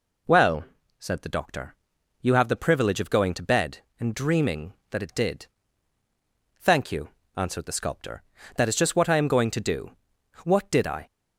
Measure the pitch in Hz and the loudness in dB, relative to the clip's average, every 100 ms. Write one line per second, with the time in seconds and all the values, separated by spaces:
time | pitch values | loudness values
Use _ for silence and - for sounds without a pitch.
0 | _ _ - 175 110 78 - _ _ _ | _ _ 4 6 6 2 -8 _ _ _
1 | - 90 80 82 - - 65 _ _ _ | -6 -6 -4 -6 -6 -12 -14 _ _ _
2 | _ _ 123 127 117 123 - 156 107 92 | _ _ 2 2 2 0 2 2 2 0
3 | 90 110 95 85 87 120 78 - _ _ | 0 2 2 -2 0 0 0 -8 _ _
4 | 117 110 139 165 139 76 82 - _ 104 | -6 -4 -2 0 0 -2 -8 -18 _ -8
5 | 95 - 107 76 - _ _ _ _ _ | -6 -2 -2 -4 -16 _ _ _ _ _
6 | _ _ _ _ _ _ - 160 - 78 | _ _ _ _ _ _ 2 2 2 -8
7 | 76 _ _ - 92 - 82 - 80 - | -8 _ _ -6 -6 -6 -8 -6 -6 -8
8 | - 57 _ _ - - 113 - 165 175 | -12 -14 _ _ -10 -2 0 2 0 2
9 | 170 156 147 127 113 117 101 71 50 _ | 2 2 2 2 2 -2 -2 -4 -6 _
10 | _ _ _ - 165 196 - 147 90 73 | _ _ _ -12 0 0 2 0 0 -6
11 | - _ _ | -12 _ _